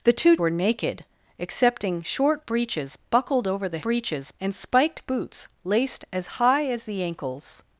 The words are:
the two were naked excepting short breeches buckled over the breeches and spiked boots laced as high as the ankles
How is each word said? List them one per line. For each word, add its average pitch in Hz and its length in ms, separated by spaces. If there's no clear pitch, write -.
the 233 100
two 330 260
were 165 100
naked 170 540
excepting 180 680
short 294 420
breeches 226 520
buckled 247 380
over 196 200
the 160 160
breeches 226 600
and 196 120
spiked - 540
boots 254 400
laced 226 500
as 185 260
high 269 280
as 240 180
the 202 160
ankles 147 640